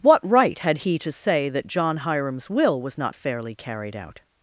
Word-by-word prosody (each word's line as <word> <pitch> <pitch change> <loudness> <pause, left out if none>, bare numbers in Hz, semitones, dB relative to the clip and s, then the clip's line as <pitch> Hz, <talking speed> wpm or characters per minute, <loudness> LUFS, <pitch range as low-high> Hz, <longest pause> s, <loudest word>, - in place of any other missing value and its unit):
What 300 - +7
right 250 +4 +5
had 155 -3 0
he 175 -1 0
to 160 0 -6
say 145 0 0
that 140 0 -4
John 165 -3 0
Hiram's 140 -3 -3
will 210 - +2
was 135 +2 -8
not 145 - -4
fairly 120 -4 -6
carried 105 -1 -9
out? 95 -6 -14
145 Hz, 205 wpm, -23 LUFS, 125-170 Hz, -, What